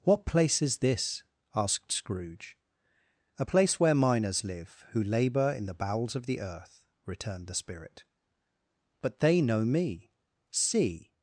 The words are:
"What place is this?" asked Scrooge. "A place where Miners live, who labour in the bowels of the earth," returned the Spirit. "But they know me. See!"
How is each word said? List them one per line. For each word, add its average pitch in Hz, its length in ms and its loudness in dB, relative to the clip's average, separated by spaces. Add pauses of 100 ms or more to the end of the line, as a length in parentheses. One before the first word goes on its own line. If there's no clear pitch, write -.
"What 202 220 4
place 160 380 4
is 139 160 -2
this?" - 420 0 (340)
asked - 360 -2
Scrooge. 87 640 -8 (800)
"A 135 80 -2
place 185 380 2
where 160 140 6
Miners 117 500 2
live, 90 460 -10
who 113 120 0
labour 127 500 0
in 107 120 -6
the 92 100 -8
bowels 107 400 -4
of 123 100 -8
the 127 140 -4
earth," 87 460 -12 (200)
returned 92 440 -10
the 92 120 -6
Spirit. - 440 -16 (960)
"But - 180 -6
they 170 220 4
know 110 240 2
me. 127 460 -2 (400)
See!" 107 600 -2 (120)